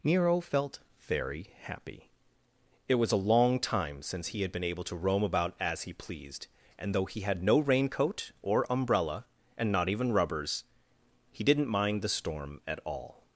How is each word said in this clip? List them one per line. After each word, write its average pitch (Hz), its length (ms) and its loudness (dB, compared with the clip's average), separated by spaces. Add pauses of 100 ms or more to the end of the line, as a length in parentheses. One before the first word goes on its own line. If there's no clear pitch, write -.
Nero 175 380 4
felt 139 380 -2 (280)
very 73 380 -4 (180)
happy. - 460 -12 (800)
It 131 80 6
was 117 160 4
a 98 160 4
long 123 320 6
time 73 420 -2
since 87 260 -6
he 104 140 -6
had 92 100 -2
been 87 120 -4
able 87 220 -4
to - 100 -6
roam 95 280 2
about 90 360 0
as 85 240 -2
he 87 100 -10
pleased, 71 540 -12 (320)
and 95 160 -4
though 95 100 2
he 104 160 -8
had 95 220 -2
no 110 160 6
raincoat 139 720 0 (100)
or 104 300 0
umbrella, 104 540 0 (320)
and 113 140 0
not 90 180 2
even 117 220 0
rubbers, 80 520 0 (680)
he - 120 -8
didn't 143 240 4
mind 104 340 0
the 101 80 -4
storm 73 580 -6
at 78 160 -6
all. 65 400 -10 (120)